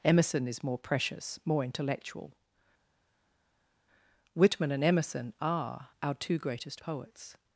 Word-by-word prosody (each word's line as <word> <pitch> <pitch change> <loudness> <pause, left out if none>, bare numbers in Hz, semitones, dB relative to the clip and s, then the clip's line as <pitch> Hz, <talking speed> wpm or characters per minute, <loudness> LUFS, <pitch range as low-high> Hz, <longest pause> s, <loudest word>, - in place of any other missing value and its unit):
Emerson 155 -5 +5
is 120 -2 -6
more 125 -3 -2
precious, 140 -1 -2
more 155 -3 +2
intellectual. 140 +2 -5 2.0
Whitman 170 -4 +5
and 140 +1 0
Emerson 155 -9 +2
are 155 -4 -2
our 145 0 0
two 170 +4 -1
greatest 140 -1 -6
poets." 155 -6 -9
145 Hz, 110 wpm, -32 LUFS, 130-160 Hz, 2.0 s, Emerson